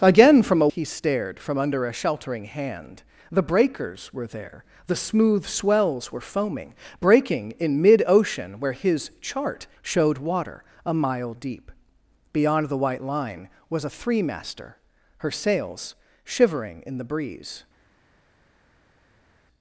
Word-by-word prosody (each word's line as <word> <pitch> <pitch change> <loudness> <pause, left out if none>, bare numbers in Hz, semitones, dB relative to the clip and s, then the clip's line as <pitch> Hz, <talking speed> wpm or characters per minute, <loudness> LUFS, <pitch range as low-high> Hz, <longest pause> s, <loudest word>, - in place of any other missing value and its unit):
Again 230 +9 +10
from 185 -7 +3
a - - +6
he 155 +2 0
stared 140 - -3
from 145 -2 -4
under 135 -2 -1
a 120 - -4
sheltering 125 -4 -4
hand. 135 +4 -10 0.3
The 190 - +3
breakers 230 +11 0
were - - -7
there - - -14 0.2
the - - 0
smooth 220 -3 +2
swells 200 - +1
were - - -8
foaming 200 +10 -5 0.2
breaking 190 - +4
in 155 -3 0
mid 215 +3 +8
ocean 180 - +2
where 135 -1 -2
his 155 +2 -1
chart, 280 +1 -6 0.2
showed 150 -5 +1
water 170 +3 -5 0.2
a 170 - -1
mile 130 -6 -2
deep. 120 0 -11 0.6
Beyond 150 0 +1
the 140 -1 -3
white 130 -1 -2
line 135 -9 -6 0.2
was 160 -1 -4
a 150 - -5
three 235 -3 -2
master, - - -8 0.4
her - - -5
sails - - -3 0.3
shivering 135 - 0
in 130 -1 -8
the 125 - -8
breeze. 150 +1 -8
150 Hz, 140 wpm, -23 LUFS, 130-195 Hz, 0.6 s, Again